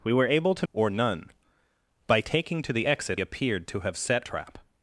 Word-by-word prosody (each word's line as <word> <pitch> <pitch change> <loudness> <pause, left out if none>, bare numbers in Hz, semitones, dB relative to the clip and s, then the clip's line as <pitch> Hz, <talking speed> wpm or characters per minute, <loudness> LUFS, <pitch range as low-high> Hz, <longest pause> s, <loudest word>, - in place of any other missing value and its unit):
We 115 - +1
were 130 0 +5
able 160 +7 +3
to 180 - -2
or 110 -1 +2
none; 105 -5 -1 0.8
by 110 - +6
taking 160 +5 -1
to 140 - -3
the 115 +1 0
exit 135 -10 +1
appeared 95 0 -2
to - - -5
have - - -4
set - - 0
trap. - - -9
120 Hz, 200 wpm, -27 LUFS, 105-150 Hz, 0.8 s, by